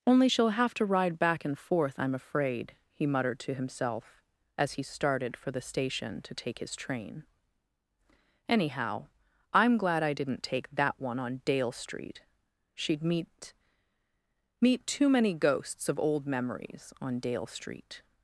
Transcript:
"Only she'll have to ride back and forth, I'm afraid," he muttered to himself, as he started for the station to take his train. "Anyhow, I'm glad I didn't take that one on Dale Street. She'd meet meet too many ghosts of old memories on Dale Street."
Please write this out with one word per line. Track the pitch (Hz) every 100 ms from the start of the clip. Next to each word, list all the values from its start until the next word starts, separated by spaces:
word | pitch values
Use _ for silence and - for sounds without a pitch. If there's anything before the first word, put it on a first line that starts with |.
| -
"Only | 254 262
she'll | - 226
have | 208 240 -
to | 208
ride | 190 185 165
back | 170 165
and | 151 143
forth, | - 180 139 -
I'm | 135
afraid," | 131 - 147 139 117 - - _
he | _ 147
muttered | 135 127 120
to | -
himself, | 135 131 - 127 113 - _ _ _ _ -
as | 147
he | -
started | 135 - 147 131 123 -
for | -
the | 131
station | - - 131 - 117 -
to | -
take | 123 - -
his | - -
train. | - 127 98 156 - _ _ _ _ _ _ _ _ _ _ _ -
"Anyhow, | 226 151 131 113 107 - _ _ _ _
I'm | 185 233 233
glad | 185 165
I | 156
didn't | 143 139 123
take | - 131 -
that | 143 143 -
one | 131 120
on | 123 131
Dale | - 135 120
Street. | - - - - - _ _ _ _ _
She'd | - - 151
meet | 160 170 165 _ - _ _ _ _ _ _ _ _ _ _ _
meet | 247 247 -
too | - 285
many | 262 220
ghosts | 160 151 135 - - -
of | 143
old | 151 151 139
memories | 131 123 98 - - - -
on | 135 123
Dale | 123 120 -
Street." | - - - _ - _ _